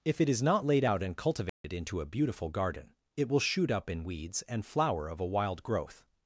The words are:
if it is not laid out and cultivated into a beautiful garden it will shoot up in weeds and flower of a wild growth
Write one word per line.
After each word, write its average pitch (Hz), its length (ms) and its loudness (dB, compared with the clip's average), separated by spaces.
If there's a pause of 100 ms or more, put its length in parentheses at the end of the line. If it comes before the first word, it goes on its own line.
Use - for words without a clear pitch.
if 156 160 0
it 151 100 6
is 120 120 2
not 165 240 4
laid 139 220 6
out 104 180 2
and 92 160 -2
cultivated 90 560 -2
into 87 280 -2
a 76 40 -2
beautiful 110 440 -2
garden 92 440 -4 (220)
it 139 140 -2
will 139 100 4
shoot 170 320 0
up 98 180 -2
in 82 140 -4
weeds 85 400 -6
and 113 200 -4
flower 104 460 0
of 82 100 -8
a 90 60 -2
wild 98 380 -2
growth 92 440 -4 (180)